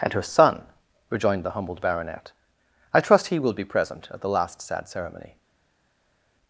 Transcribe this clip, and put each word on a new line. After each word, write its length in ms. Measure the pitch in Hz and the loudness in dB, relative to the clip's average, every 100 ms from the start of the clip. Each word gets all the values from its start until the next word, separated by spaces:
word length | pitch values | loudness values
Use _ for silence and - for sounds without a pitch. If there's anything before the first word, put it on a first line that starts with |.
"And 100 | - | 0
her 100 | 101 | -2
son?" 420 | - - 151 - - _ _ _ _ | 0 6 6 4 -14 _ _ _ _
rejoined 340 | 113 107 98 | 0 0 0
the 60 | 87 | -4
humbled 280 | 104 92 87 | -6 -8 -4
baronet; 520 | 90 85 80 82 - _ _ _ _ _ _ | -2 -2 -6 -12 -16 _ _ _ _ _ _
"I 100 | 156 | 2
trust 260 | 156 202 - | 6 4 6
he 100 | 165 | -2
will 160 | 127 | -2
be 120 | 101 | -4
present 440 | 98 98 85 - - | -2 -2 -2 -6 -14
at 120 | 92 | -8
the 80 | 98 | -2
last 300 | 98 87 - | -2 -2 -8
sad 300 | - 85 - | -8 -8 -8
ceremony?" 460 | 98 85 50 - _ _ _ _ _ _ _ _ _ _ _ | -10 -10 -12 -20 _ _ _ _ _ _ _ _ _ _ _